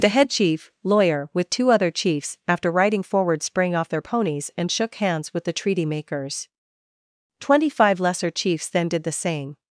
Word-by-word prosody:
The 210 - +6
head 270 +4 +4
chief, 165 -7 +1
Lawyer, 175 -8 +3
with 180 +1 -2
two 250 +1 +2
other 200 -7 +5
chiefs, 160 -3 -2
after 175 0 +1
riding 190 +3 +3
forward, 180 -5 0
sprang 180 -2 0
off 165 0 -1
their 155 - -2
ponies 155 -10 -3
and 175 0 -2
shook 225 +1 -1
hands 175 -6 -2
with 170 -1 -4
the 170 - -2
treaty 185 +1 -1
makers. 145 -2 -5 0.9
Twenty 290 +2 +4
five 210 -9 +4
lesser 180 -1 0
chiefs 165 -2 -2
then 175 -2 0
did 170 -2 -3
the 165 - -4
same. 150 -4 -4
175 Hz, 185 wpm, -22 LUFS, 160-200 Hz, 0.9 s, The